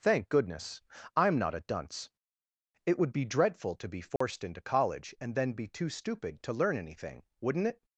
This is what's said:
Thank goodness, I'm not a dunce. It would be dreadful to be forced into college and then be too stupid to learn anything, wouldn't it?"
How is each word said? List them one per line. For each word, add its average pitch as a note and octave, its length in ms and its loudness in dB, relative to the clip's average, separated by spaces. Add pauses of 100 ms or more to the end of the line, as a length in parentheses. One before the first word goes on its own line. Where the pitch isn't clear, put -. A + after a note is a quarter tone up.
Thank F#3 280 2
goodness, F#2 520 0 (340)
I'm F3 220 6
not E2+ 160 2
a E2 60 -4
dunce. - 500 -6 (800)
It F3 100 4
would D3+ 160 2
be C#3+ 100 2
dreadful B2+ 520 2
to - 120 -10
be F2+ 140 -6
forced - 420 -2
into E2+ 160 -8
college G2 640 0
and A#2+ 140 -6
then C3 180 2
be A#2 140 -6
too E3 220 -4
stupid C#3+ 520 -6
to B2+ 120 -4
learn D#3+ 220 2
anything, F2+ 460 -8 (180)
wouldn't D3 280 0
it?" A#3 160 -4 (160)